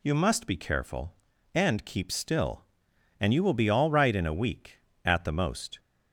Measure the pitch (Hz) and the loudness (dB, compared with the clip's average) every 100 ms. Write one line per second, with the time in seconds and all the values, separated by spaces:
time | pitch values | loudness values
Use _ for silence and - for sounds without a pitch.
0 | 143 147 190 226 - - - 69 - 64 | 0 2 2 0 -4 -6 -2 -2 -2 -8
1 | 76 _ _ _ _ 156 190 104 - 101 | -8 _ _ _ _ 0 0 0 -4 -6
2 | 90 - - 156 71 53 _ _ _ _ | -4 -6 -2 -2 -2 -6 _ _ _ _
3 | _ _ 104 135 202 123 107 110 156 151 | _ _ 2 2 2 2 2 2 2 2
4 | 139 104 80 80 117 - - - _ _ | 2 2 -2 -2 -4 -6 -14 -20 _ _
5 | - 85 - 80 85 64 - - _ _ | 0 0 0 -2 -2 -4 -12 -18 _ _
6 | _ | _